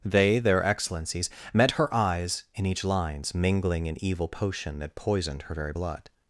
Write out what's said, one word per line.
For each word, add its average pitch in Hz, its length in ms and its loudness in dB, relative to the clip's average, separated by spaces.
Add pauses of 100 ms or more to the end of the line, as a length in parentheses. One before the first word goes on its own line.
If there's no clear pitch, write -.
They, 101 360 4
their 95 240 4
Excellencies, 87 640 -2 (240)
met 120 180 6
her - 220 0
eyes 90 500 0 (120)
in 98 100 -2
each 92 180 -2
lines, 82 520 -2
mingling 90 520 2
an 80 160 -4
evil 90 240 0
potion 82 520 -6
that 73 160 -8
poisoned 85 480 -2
her - 120 -8
very 76 200 -6
blood. 80 400 -6 (200)